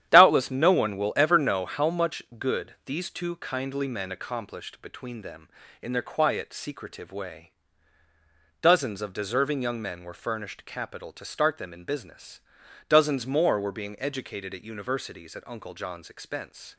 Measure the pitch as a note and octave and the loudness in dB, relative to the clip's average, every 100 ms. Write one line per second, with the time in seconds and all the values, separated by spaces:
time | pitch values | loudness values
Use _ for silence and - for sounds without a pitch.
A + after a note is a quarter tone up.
0 | _ E3+ F#3 D3 - C3 E3 E3+ G#2+ G2 | _ 12 12 8 2 4 6 6 2 0
1 | G#2 - D3+ E3+ C3+ F#2+ F#2 - D#3 F3 | 0 4 4 6 4 0 -2 0 0 2
2 | E3+ - - A2+ C3 G#2 F2 - - D3+ | -2 -2 -14 -4 -2 -2 -4 -14 -8 -6
3 | F3+ - F3 E3+ - C3 C3+ C#3 C#3 A2 | -6 -8 -8 -6 -6 -6 -4 -4 -4 -4
4 | F#2+ F#2 - B2 G#2 F2+ - - - - | -6 -8 -6 -8 -8 -12 -12 -16 -18 -12
5 | B2 A#2+ F#2+ D#2+ D#2+ - - - A2+ B2+ | -10 -10 -12 -14 -20 -20 -20 -14 -4 -4
6 | - - D#3 G#2+ - - - C#3+ G#2 - | -4 0 2 0 -6 -10 -12 -10 -14 -12
7 | F2+ G2 F#2 E2 E2+ _ _ _ _ _ | -12 -8 -8 -12 -20 _ _ _ _ _
8 | _ _ _ _ _ _ E3 F3 C3 G2 | _ _ _ _ _ _ 4 4 2 -4
9 | G2+ F#2+ G2 A#2+ C#3 C#3+ B2 A#2+ G#2 F2 | -6 -6 -2 0 0 -2 -2 -4 -6 -8
10 | F2 F2 A#2+ A2 G2+ - - B2+ A#2 F#2 | -12 -8 -6 -6 -8 -14 -12 -10 -8 -10
11 | E2+ - - - D#3 - F2+ F2 F2 C#3+ | -12 -14 -16 0 0 0 -10 -10 -6 -6
12 | F#2+ - - - _ - - - _ D3+ | -6 -20 -20 -20 _ -20 -20 -20 _ 6
13 | D3+ C#3 A#2+ C#3+ E3+ G#2+ G2+ G2 G2+ G#2 | 6 -2 0 2 4 2 0 -4 -8 -6
14 | C#3+ C3+ B2 G#2 F#2+ F#2 G#2+ G#2+ G#2 C3 | -6 -6 -8 -8 -8 -10 -10 -8 -4 -4
15 | - F2 E2 G2+ - A#2 F2+ F2 F#2+ F2 | -4 -14 -14 -14 -12 -10 -10 -8 -8 -8
16 | E2 - - D3 E2+ - - | -14 -18 -10 -10 -10 -16 -20